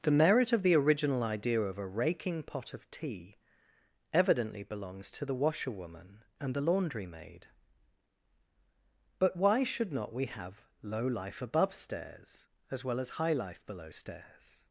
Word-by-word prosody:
The 150 - +4
merit 200 +12 +7
of 230 -5 +3
the 180 -2 +7
original 145 -3 +4
idea 115 +1 0
of 100 -2 -3
a 100 - -4
raking 160 - -1
pot 135 -4 -8
of - - -13
tea 100 - -8 0.8
evidently 110 -4 +3
belongs 95 -2 -8
to 145 - -2
the 135 -1 -2
washerwoman 100 - -3 0.2
and 135 -3 -3
the 140 - 0
laundry 160 - +1
maid. 80 -3 -15 1.7
But 185 0 +4
why 205 +8 +5
should 230 -5 -1
not 135 -4 -4
we 130 +2 -2
have 100 -2 -11 0.2
LOW 110 +3 -3
LIFE 100 -6 -3
ABOVE - - +2
STAIRS - - -6 0.2
as 135 0 -4
well 125 0 -1
as 130 - -5
HIGH 160 0 +3
LIFE 95 - -5
BELOW 85 -6 -11
STAIRS? - - -12
125 Hz, 155 wpm, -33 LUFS, 100-155 Hz, 1.7 s, merit